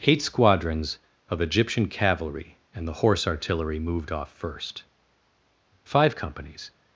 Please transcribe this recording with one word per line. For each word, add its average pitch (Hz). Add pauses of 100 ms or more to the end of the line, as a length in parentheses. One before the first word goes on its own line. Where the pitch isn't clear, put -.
Eight 147
squadrons 90 (320)
of 82
Egyptian 101
cavalry 80 (160)
and 82
the 80
Horse 107
Artillery 80
moved 80
off 73
first. - (1000)
Five 147
companies 73 (240)